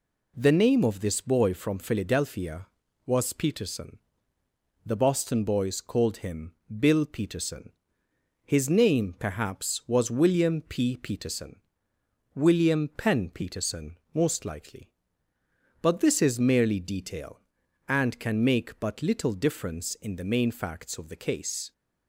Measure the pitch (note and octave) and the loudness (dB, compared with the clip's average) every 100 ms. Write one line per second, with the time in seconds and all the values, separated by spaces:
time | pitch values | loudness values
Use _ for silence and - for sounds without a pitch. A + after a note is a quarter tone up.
0 | _ _ _ B2 C3+ D#3+ A#3 C4+ B2 G2+ | _ _ _ 2 4 6 6 4 2 0
1 | G#2 - - B2+ G#2 F2+ - G2 - G#2+ | -2 -2 0 2 2 0 -6 -6 -2 -2
2 | F2+ C3 C#3+ - F2+ D#2 F#2+ _ _ _ | 2 0 0 -4 -8 -10 -14 _ _ _
3 | - B2+ A#2+ - D#3+ - F#2+ - E2+ F#2 | -2 0 0 -2 -4 -4 -10 -10 -14 -18
4 | _ _ _ _ _ _ _ _ - G#2+ | _ _ _ _ _ _ _ _ -8 2
5 | C3 - - A#2+ G#2 G#2 F#2+ - - A#2+ | 2 2 -2 0 2 0 0 -6 -2 2
6 | A#2 G#2 F#2+ E2 E2 _ _ A2 D3 D#3 | 2 0 -8 -8 -12 _ _ 2 4 4
7 | D3 - G2 - - D2 - _ _ _ | 0 -4 -6 -6 -8 -10 -18 _ _ _
8 | _ _ _ _ _ C#3+ C3+ F#3 A#3 C3+ | _ _ _ _ _ 0 4 4 6 4
9 | G2 - G#2+ F#2 G#2 F#2+ - - - B2 | 0 -4 -6 -2 -4 -4 -6 -8 0 0
10 | A#2 A#2+ F3 F3 E3 D#3+ - - B2 B2 | 2 2 2 4 0 -2 -6 -2 -2 -2
11 | - G#2 - - - - _ _ _ _ | -8 -8 -6 -10 -12 -18 _ _ _ _
12 | _ _ _ C#3 D#3+ E3+ E3 D#3 D3 - | _ _ _ 2 4 6 4 2 -2 -2
13 | A3+ C#3+ F2 - F#2 G2 - E2+ D#2 E2+ | 0 0 -2 -8 -10 -8 -8 -8 -12 -16
14 | _ D3+ E3 - G3 - - - - _ | _ 0 0 0 -8 -10 -16 -20 -20 _
15 | _ _ _ _ _ _ _ _ D#3+ F3 | _ _ _ _ _ _ _ _ 0 4
16 | D#4 - D3 A#2+ B2 B2+ A2+ G2+ F2+ G2+ | 2 4 2 4 4 4 4 0 -2 -6
17 | - E2 C#2 - _ _ _ _ - C#3 | -6 -10 -10 -16 _ _ _ _ -4 0
18 | B2+ - A#2 A2 B2 B2 - - G#2+ - | 0 -2 -2 2 4 2 -2 -6 -6 -4
19 | D#3+ A3 C#3 F#2+ D3 - F#2 E2 - - | -2 0 -2 0 -2 -2 -8 -6 -8 -8
20 | A2 F2 F#2 A#2+ A#2+ - F#2 D#2+ - - | -8 -6 -2 0 0 -2 -8 -8 -12 -14
21 | D#2+ E2 - F#2 - - - _ _ _ | -12 -8 -6 -6 -6 -10 -12 _ _ _